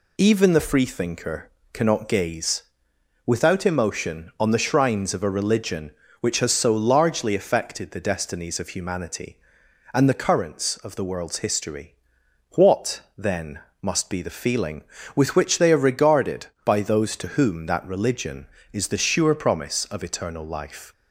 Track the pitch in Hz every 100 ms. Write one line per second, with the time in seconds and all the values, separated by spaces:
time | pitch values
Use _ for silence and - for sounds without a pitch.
0 | _ - 196 208 196 160 - 139 127 -
1 | 87 82 85 78 - _ _ - 110 104
2 | 110 107 85 80 - - _ _ _ _
3 | _ _ - 120 160 190 202 151 107 -
4 | - 82 85 _ 110 110 - 151 131 104
5 | 95 95 101 98 101 113 - 82 76 _
6 | _ _ 120 - 123 - 123 110 110 135
7 | 165 147 110 98 - 120 - - 92 92
8 | 101 95 - 90 85 - - 95 90 90
9 | 87 - - _ _ _ _ _ _ 123
10 | 135 127 - 156 82 - - - 104 -
11 | 92 92 85 - 107 - - 71 73 _
12 | _ _ _ _ _ - 190 - - -
13 | _ - 101 87 78 71 _ _ 98 85
14 | - 95 85 - 127 120 82 73 _ -
15 | - - 135 180 - - 170 156 135 127
16 | 147 151 92 69 - _ - 104 98 110
17 | 110 - 90 - 127 82 80 87 95 95
18 | 117 123 - 67 73 _ _ 104 98 101
19 | - - 156 151 127 87 71 - - 95
20 | 87 - 87 82 78 78 73 - - _
21 | _